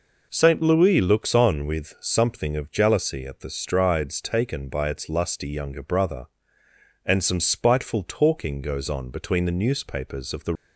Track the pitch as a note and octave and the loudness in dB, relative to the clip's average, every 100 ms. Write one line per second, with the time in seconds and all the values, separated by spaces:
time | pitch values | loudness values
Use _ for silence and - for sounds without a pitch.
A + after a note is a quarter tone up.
0 | _ _ _ - E3 D#3+ D#3+ D#3+ F#3+ E3+ | _ _ _ 4 4 4 2 6 6 4
1 | F#2 G#2+ - A#2+ A#2+ D2+ D2 D#2 D2 - | 4 2 4 4 4 2 -2 -4 -6 -10
2 | - - A#2 - D#2 D2+ C#2+ - G#2+ G#2 | -2 0 0 0 -4 -4 -4 0 2 2
3 | - C#2 C2 C2+ - - - F#2 F#2 E2 | 0 -8 -10 -12 -10 -10 -2 2 2 2
4 | C#2+ - - A2+ B2 D2 C2+ D2 D2 C#2+ | -2 -6 -2 -2 -2 -6 -4 -2 -2 -4
5 | - D#2+ F2 - C#2+ D2 C#2+ C#2 C#2 F2+ | -4 -2 -2 -4 -6 -6 -6 -8 -2 -2
6 | F#2+ C2 B1 _ _ _ _ _ _ _ | 0 -4 -12 _ _ _ _ _ _ _
7 | - F#2+ - F2+ - - A#2+ C3 - A2 | 0 0 2 0 0 2 2 2 0 -4
8 | F2+ - D3+ D#3 D#2 C#2+ C#2+ C#2 C#2 C#2 | -4 2 2 2 -4 -4 -4 -4 -4 -6
9 | B1+ C2+ - F2+ F2+ F2 A2+ C#3 - C#2 | -6 -10 -2 0 2 0 0 -2 -4 -8
10 | C2 C#2 B1+ D2+ - E2 _ | -6 -8 -8 -6 -4 -6 _